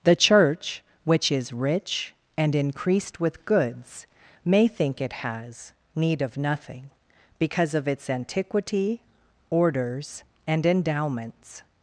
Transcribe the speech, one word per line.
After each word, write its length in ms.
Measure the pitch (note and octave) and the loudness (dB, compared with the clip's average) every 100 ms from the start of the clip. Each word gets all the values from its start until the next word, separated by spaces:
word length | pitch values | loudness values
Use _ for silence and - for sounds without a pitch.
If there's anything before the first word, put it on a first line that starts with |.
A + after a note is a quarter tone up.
The 120 | E3 | 4
Church 680 | F3 - G#3+ D3+ D#3+ - - _ _ | 4 6 6 6 2 -8 -14 _ _
which 280 | D#3 D#3+ - | 0 0 2
is" 220 | C#3 A#2+ A#2+ C3+ | -2 -4 -4 -2
rich, 460 | F3 - - - _ _ | -2 -4 -8 -8 _ _
and 200 | - D#3 | -2 0
increased 640 | C#3+ C#3+ C#3 F3+ G3 - - | 2 -2 -2 0 0 -2 -4
with 260 | E3 - | -4 -4
goods," 640 | - G#3 B2 B2 B2 - - _ - _ | 0 2 2 -4 -16 -20 -20 _ -20 _
may 240 | F3 G3 A#3 | 2 4 4
think 320 | - D3 C3+ | 2 -2 -2
it 140 | C3 - B2 | -8 -6 -8
has" 460 | A2+ A#2 A#2 - _ _ | -8 -12 -16 -20 _ _
need 260 | D#3 D#3+ D3+ | -2 0 0
of 160 | C3+ C#3 | -2 -2
nothing," 540 | C#3+ D3 - B2+ C#3 _ _ _ _ _ | -2 -4 -8 -18 -18 _ _ _ _ _
because 380 | D#3+ - E3 | -2 0 0
of 100 | D#3 | 0
its 240 | C#3 C#3 - | -2 -4 -4
antiquity, 920 | B2+ B2 - F#3 G#3+ - G3+ G3 A#3 _ _ _ _ _ | -6 -4 -6 -2 -4 -2 -2 -2 -4 _ _ _ _ _
orders, 760 | E3 E3+ C3 B2 B2+ D3 - - _ - | 2 2 0 -4 -6 -10 -16 -20 _ -2
and 180 | D#3+ | 0
endowments. 1000 | E3 F#3 D#3+ D3 D3+ A#2+ A2+ - - - _ _ | 2 2 0 -2 -2 -4 -8 -16 -20 -20 _ _